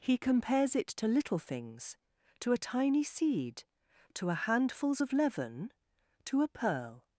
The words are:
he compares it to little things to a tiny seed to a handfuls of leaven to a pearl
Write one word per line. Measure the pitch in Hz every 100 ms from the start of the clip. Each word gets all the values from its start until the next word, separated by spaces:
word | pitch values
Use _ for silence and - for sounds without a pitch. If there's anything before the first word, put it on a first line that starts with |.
he | - 254
compares | 262 254 226 269 277
it | 262 - -
to | 220
little | 254 - 170
things | - 127 117 113 - - _ _ _ _
to | 240
a | 240
tiny | - 247 277 285
seed | 294 - 320 214 120 117 - _ _ _ _
to | - 180
a |
handfuls | 165 - 233 262 - 285 277
of | 262
leaven | 269 294 - 120 117 208 _ _ _ _ _
to | - 269
a | 302
pearl | - 226 139 117 117 _